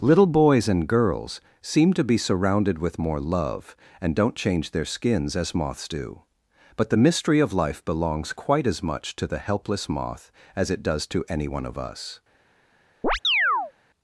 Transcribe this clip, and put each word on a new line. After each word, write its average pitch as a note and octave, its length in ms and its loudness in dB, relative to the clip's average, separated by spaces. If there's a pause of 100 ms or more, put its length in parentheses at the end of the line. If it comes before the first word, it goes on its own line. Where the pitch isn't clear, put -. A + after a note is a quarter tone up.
Little E3 220 8
boys D3 420 4
and F2+ 200 2
girls D2+ 540 -2 (200)
seem E3 320 4
to E3+ 100 0
be A#2 140 2
surrounded G2 640 0
with E2 180 -4
more D#2+ 220 -2
love D#2+ 560 -4 (260)
and E2+ 140 0
don't A#2 200 2
change F2 360 -2
their D#2 140 -2
skins E2 500 -2
as F2 180 -4
moths C#2+ 340 -4
do, B1+ 380 -10 (540)
but - 140 -2
the A2+ 120 6
mystery D#3 360 4
of C#3 120 2
life D#2+ 320 -2
belongs D#2+ 480 -2
quite C#3+ 360 -2
as F#2 160 -2
much D#2 320 -6
to - 100 -4
the D#2 140 -6
helpless G2+ 500 -4
moth B1+ 420 -6 (240)
as F#2 140 -2
it F2+ 140 -2
does - 240 -2
to F2+ 240 -2
any D2+ 160 -2
one C#2 200 -6
of B1+ 120 -10
us." - 420 -12 (1800)